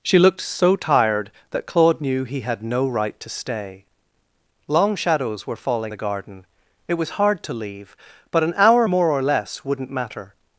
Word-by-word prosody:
She 185 - +5
looked 190 +1 +6
so 185 +1 +2
tired 110 - +2 0.2
that - - -4
Claude 165 -1 +4
knew 130 -2 -1
he 130 +1 -6
had 120 -3 -5
no 125 +4 -1
right 105 -4 -3
to - - -12
stay. 100 -5 -7 0.8
Long 185 +8 +3
shadows 135 - -1
were - - -5
falling 110 -3 -3
the 105 - -10
garden. 100 -2 -7 0.4
It 175 - 0
was 165 -2 -3
hard 205 -2 +1
to - - -6
leave; 100 -3 -10 0.4
but 165 - +3
an 165 +2 0
hour 225 +3 +7
more 180 -4 +2
or 140 -2 0
less 135 -7 -1
wouldn't 135 -1 -4
matter. 115 -7 -7
130 Hz, 180 wpm, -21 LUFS, 110-165 Hz, 0.8 s, hour